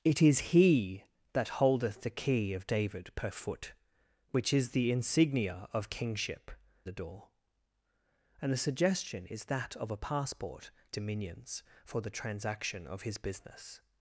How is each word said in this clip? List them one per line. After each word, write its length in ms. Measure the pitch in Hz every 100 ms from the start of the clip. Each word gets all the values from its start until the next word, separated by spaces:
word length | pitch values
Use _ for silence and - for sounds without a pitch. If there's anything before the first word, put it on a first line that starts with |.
It 160 | 160 147
is 300 | 156 139 -
"He 540 | 165 185 139 95 92 _ _ _
that 260 | 131 113 -
holdeth 420 | 135 131 123 104
the 80 | 120
key 440 | - - 123 101
of 120 | 92
David 480 | - 110 104 92 90
per 160 | - 101
foot 440 | - - - - - _ _ _ _ _
which 200 | 131 -
is 200 | 143 123
the 200 | 131 120
insignia 760 | 123 120 - 160 135 98 90 -
of 180 | 113 104
Kingship, 580 | - 117 107 - 71 - - _ _ 95
The 140 | 90
door, 300 | 82 95 - _ _ _ _ _ _ _ _ _ _ _
and 100 | 139
the 100 | 131
suggestion 600 | 151 127 180 190 - 101
is 220 | 90 107
that 320 | - 135 117 -
of 160 | 110
a 100 | 107
passport 680 | - 143 135 - 90 - - _ _
dominions 760 | - 104 107 92 - 117 - _ -
for 180 | - 123
the 120 | 107
transaction 720 | - 120 104 107 107 - 98 76
of 160 | 95
His 160 | 113 104
business. 640 | 98 92 - - - - _ _